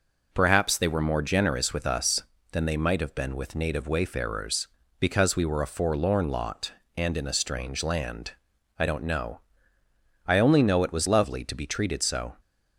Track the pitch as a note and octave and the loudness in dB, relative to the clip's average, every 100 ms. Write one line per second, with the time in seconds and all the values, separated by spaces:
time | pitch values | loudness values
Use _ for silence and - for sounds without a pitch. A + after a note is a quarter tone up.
0 | _ _ _ - F#2 G2 G2+ - E2+ D#2 | _ _ _ 2 6 6 4 0 0 2
1 | D#2 D#2 D2+ F#2 G2 B1+ - D2 C#2 A#1+ | 0 0 2 2 2 0 -4 -2 -2 -2
2 | - - - _ _ E2+ D#2+ D2+ E2 F2+ | 0 -2 -6 _ _ -2 -2 0 0 0
3 | D#2+ - C2+ C2 C2+ D#2+ D#2+ C#2+ C#2+ D#2+ | -2 -4 -6 -6 -6 -2 -2 -2 -2 -2
4 | F2+ B1+ A#1 G#1+ G#1 - - _ _ _ | -2 -4 -4 -6 -6 -6 -6 _ _ _
5 | F2+ G#2 F#2+ - D#2+ D2+ D2 - E2+ D2 | 0 2 2 2 0 0 -2 -2 0 2
6 | F2 G2+ D#2+ B1 A1+ - - - _ - | 2 2 0 -2 -4 -8 -12 -12 _ -4
7 | E2+ D#2+ C#2 - - C2 B1+ C2+ D#2 E2+ | -2 -2 -4 -4 -4 -6 -6 -4 -2 -2
8 | A#1+ A1+ A#1 - _ _ _ - E2 D2+ | -4 -8 -12 -16 _ _ _ -4 -2 -2
9 | E2 D#2 A#1 - _ _ _ _ _ _ | -2 -4 -6 -12 _ _ _ _ _ _
10 | _ _ - F#2 B2 D#3 A2+ F2+ F2+ E2 | _ _ 0 4 6 6 6 4 2 0
11 | F2 G#2+ C#2+ B1+ - B1+ D2 - G#2 D2 | 2 2 2 -4 -8 -8 -6 -4 -2 -2
12 | - C2 A#1+ - _ _ _ | -2 -4 -8 -12 _ _ _